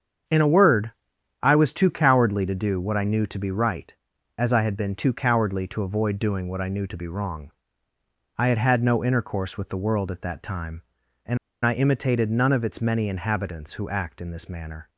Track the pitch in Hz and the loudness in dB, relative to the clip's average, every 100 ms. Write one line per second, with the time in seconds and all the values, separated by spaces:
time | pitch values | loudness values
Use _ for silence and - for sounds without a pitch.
0 | _ _ _ 160 151 180 190 110 110 _ | _ _ _ 2 6 6 6 4 0 _
1 | _ _ _ _ 131 151 151 - 190 - | _ _ _ _ 4 6 4 2 0 4
2 | 143 131 117 101 95 95 107 92 92 104 | 4 6 4 2 0 0 0 0 0 0
3 | 101 110 107 98 98 95 113 85 - _ | 0 0 0 -2 -4 0 -2 -2 -12 _
4 | _ _ _ - 120 117 110 101 101 98 | _ _ _ -4 2 2 2 0 -2 0
5 | 139 120 127 120 104 95 92 - 95 107 | -2 0 0 2 2 -2 -4 -4 -2 0
6 | 107 101 107 95 90 92 92 101 98 85 | -2 0 -2 -2 -4 -4 -4 -4 -6 -8
7 | 85 92 98 80 73 _ _ _ _ _ | -6 -6 -6 -6 -12 _ _ _ _ _
8 | _ _ _ - 123 113 127 123 120 120 | _ _ _ -2 0 2 2 2 2 2
9 | 123 127 - 98 95 - 95 95 104 110 | 2 0 -2 -4 -4 -6 -6 -4 -2 -2
10 | 92 90 90 80 - 92 82 82 _ _ | -2 -6 -8 -8 -8 -8 -8 -10 _ _
11 | _ _ - 117 _ _ 120 117 139 135 | _ _ -6 -6 _ _ -2 2 0 0
12 | 135 120 107 113 131 135 110 - 113 113 | 0 0 0 2 2 2 -2 -2 -2 0
13 | 104 95 104 107 92 82 76 - 95 98 | -2 -2 -2 -2 -2 -6 -8 -6 -4 -4
14 | 85 - 87 82 - 87 80 80 - | -6 -8 -10 -8 -8 -8 -8 -10 -14